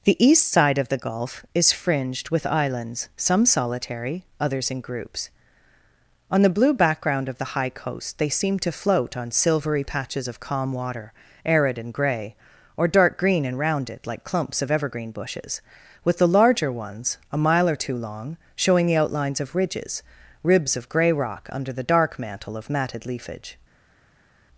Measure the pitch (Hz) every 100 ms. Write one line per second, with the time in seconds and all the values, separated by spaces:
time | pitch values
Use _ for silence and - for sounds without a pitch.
0 | - - 247 320 - 175 147 139 131 131
1 | 120 113 120 - - 175 165 - - 147
2 | 127 127 - 160 - 160 143 123 117 120
3 | - - - 185 240 - 123 123 - 117
4 | 120 175 - _ 143 131 123 131 120 120
5 | - - - _ _ _ _ _ _ _
6 | _ _ _ 190 196 175 269 269 165 156
7 | 156 139 131 123 135 143 131 - 127 123
8 | - - 151 - 196 196 175 - 202 180
9 | 120 127 120 - 165 160 151 151 135 143
10 | 127 139 127 117 - 139 135 127 127 120
11 | 107 _ - - 160 160 139 120 113 117
12 | 143 117 107 - - _ _ - 170 196
13 | 180 - 190 180 131 127 156 151 123 104
14 | - 117 - 180 139 - 135 151 143 117
15 | 113 110 - - - - _ - - -
16 | 175 170 175 190 233 240 143 120 104 104
17 | 123 - _ 151 151 165 180 147 - 123
18 | 113 107 123 165 _ - - 180 175 160
19 | 151 147 143 135 135 180 190 - - -
20 | - - - - 165 185 139 123 - 160
21 | 170 151 120 98 - 135 135 127 123 170
22 | 156 - 113 101 - 110 - 147 135 117
23 | 120 123 - 82 - - _ _ _ _
24 | _ _ _ _ _